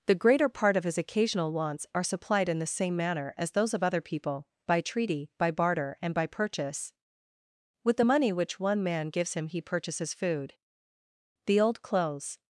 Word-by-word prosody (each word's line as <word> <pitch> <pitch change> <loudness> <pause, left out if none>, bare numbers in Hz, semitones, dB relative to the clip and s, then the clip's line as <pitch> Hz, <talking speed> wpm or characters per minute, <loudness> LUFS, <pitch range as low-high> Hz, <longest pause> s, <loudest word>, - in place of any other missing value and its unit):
The 200 - +7
greater 265 - +6
part 205 -5 +3
of 185 - +1
his 170 -1 -2
occasional 180 -2 +1
wants 155 -2 -3
are 180 - 0
supplied 190 +1 +1
in 165 -1 0
the 160 - -3
same 180 +2 -1
manner 170 -5 -2
as 170 -1 -3
those 215 +5 +1
of 215 - -1
other 180 -2 +2
people, 145 -3 -6 0.2
by 170 -1 +3
treaty, 165 -7 -2
by 170 -1 +2
barter, 165 -4 0
and 170 -1 -2
by 165 -1 +1
purchase. 155 -6 -4 0.9
With 235 -1 +3
the 240 - +5
money 260 -1 +5
which 175 0 -2
one 200 +1 +1
man 165 -4 -1
gives 175 +2 -1
him 160 -2 -4
he 170 +1 -5
purchases 165 -1 -3
food. 155 -7 -3 0.9
The 205 +1 +5
old 225 +2 +3
clothes 160 - -2
175 Hz, 185 wpm, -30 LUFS, 160-200 Hz, 0.9 s, The